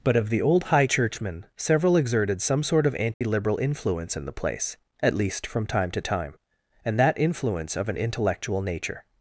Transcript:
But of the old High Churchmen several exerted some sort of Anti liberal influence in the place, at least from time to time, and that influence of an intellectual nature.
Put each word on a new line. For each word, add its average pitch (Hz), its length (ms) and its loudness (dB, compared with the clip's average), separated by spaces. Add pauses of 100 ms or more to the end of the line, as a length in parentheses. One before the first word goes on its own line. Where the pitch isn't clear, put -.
But 123 120 2
of 110 140 2
the 110 120 0
old 165 240 4
High 143 220 4
Churchmen 110 640 -2 (100)
several 175 400 4
exerted 110 440 2
some 139 220 0
sort 151 240 2
of 135 80 2
Anti 113 300 -2
liberal 107 340 0
influence 92 580 -2
in 71 100 -6
the 67 60 -6
place, - 440 -4 (240)
at 131 140 2
least 98 300 -2
from 110 220 -4
time 92 240 0
to 92 100 -4
time, 82 360 -4 (480)
and 110 140 0
that 135 200 4
influence 110 560 -2
of 98 140 -2
an 98 80 -4
intellectual 101 640 -2
nature. 90 440 -6 (160)